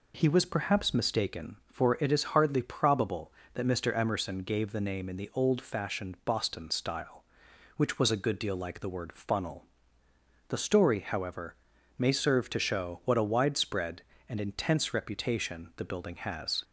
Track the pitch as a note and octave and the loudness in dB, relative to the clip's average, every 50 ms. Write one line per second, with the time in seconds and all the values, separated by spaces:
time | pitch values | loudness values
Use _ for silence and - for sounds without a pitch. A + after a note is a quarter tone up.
0 | _ _ - - - D3+ D3 F3+ E3 - - D#3 - - G3+ G#3 - - - B2 | _ _ -2 2 4 6 6 4 4 4 -2 -4 2 2 2 2 2 0 0 0
1 | - - - A2+ G2+ F#2+ - F2 E2 G2 G2+ - _ _ - - C3 B2 B2 - | 0 2 0 0 0 0 -4 -8 -10 -10 -12 -14 _ _ -2 2 2 2 4 2
2 | D3 C3 D3 C#3+ - - - D3+ D#3 D3 C3+ C3 A#2 - - - - D3 C#3+ B2+ | 2 0 0 0 0 2 2 2 4 4 2 -2 -2 -2 -4 2 4 4 4 4
3 | A2+ F#2 F#2 E2 D#2 - _ - - - - - A#2+ B2 B2+ A#2+ - B2 A2 A2+ | 2 -2 -2 -8 -8 -12 _ -20 -20 -10 -6 -2 0 0 0 2 0 0 0 2
4 | A2+ A2+ G#2+ G2 - - F#2+ F#2+ F#2 - A2 G#2 A2 G2+ G#2+ G#2+ G2+ G2 G2 F#2+ | 0 0 0 -2 -4 -4 -6 -6 -4 -2 -2 -2 -2 -2 -2 -4 -2 -2 -2 -4
5 | F#2 F#2 F#2 F#2+ G2+ - - C3 C3 C3 C3 B2 - - - G#2+ G2+ G2 - - | -4 -6 -6 -6 -8 -6 -2 2 2 2 2 0 -2 -6 -6 -6 -4 -4 -6 -6
6 | G#2+ F#2 F#2 _ _ - A2+ A2 - - - F2 E2 D#2 - - - - E2+ D#2+ | -6 -8 -10 _ _ -2 0 0 -2 -4 -6 -8 -6 -6 -6 -4 -4 -4 -6 -6
7 | D#2 - - - _ _ _ _ - - - - - - _ - D3+ - - - | -8 -10 -16 -20 _ _ _ _ -20 -20 -20 -20 -20 -16 _ 0 0 0 2 2
8 | C3 G#2+ A2+ G2+ - A#2 G2+ F#2+ - G2+ F#2+ F2+ F2+ F2 F2 - - G2 F2+ F2+ | 2 2 2 2 0 -2 -2 0 -2 -4 -2 -2 -4 -6 -6 -6 -8 -6 -6 -6
9 | E2+ D#2+ - - - - A#2 G2 F#2 E2 D2+ - - _ _ _ _ _ _ _ | -8 -10 -12 -18 -2 0 0 0 0 -4 -8 -10 -16 _ _ _ _ _ _ _
10 | _ _ _ _ _ _ _ _ _ _ - - - - G#3 G#3+ F#3+ C#3+ A2 G2 | _ _ _ _ _ _ _ _ _ _ -6 -4 0 4 6 6 6 6 4 2
11 | - - - G2 F#2 F2+ - - E2+ E2 - _ _ _ _ _ _ _ _ - | 0 -2 -2 -2 -2 -4 -6 -8 -10 -12 -14 _ _ _ _ _ _ _ _ 2
12 | B2 C3 C#3 - - D3+ C3+ B2+ A2+ - - A2+ - - A#2 G2 F2+ F2 E2+ - | 2 2 2 4 2 4 4 4 2 0 -2 -2 0 0 0 -2 -2 -4 -8 -4
13 | _ - A#2+ A2+ G#2+ G#2 A2 A#2+ C3+ D3 C#3+ - - - - G2 E2+ E2 E2+ - | _ 2 4 4 4 2 2 2 2 2 2 0 -2 0 0 -2 -2 -2 -6 -10
14 | - _ - _ _ - B2 G#2+ G#2 G2+ - - - - D#3 D#3 - - - A2+ | -16 _ -20 _ _ -8 -4 -4 -4 -4 -6 -4 0 2 2 2 0 0 -2 -4
15 | - - G#2 - - B2+ A#2+ G#2+ - - F2 E2 E2 E2 - - G2 - F#2+ F2+ | -4 -4 -8 -4 -2 -2 -2 -2 -2 -6 -6 -10 -12 -14 -8 -8 -6 -6 -6 -8
16 | - F2 F2 - - G#2+ E2+ D#2 - - - - - _ | -6 -8 -10 -8 -6 -6 -6 -6 -6 -6 -6 -6 -6 _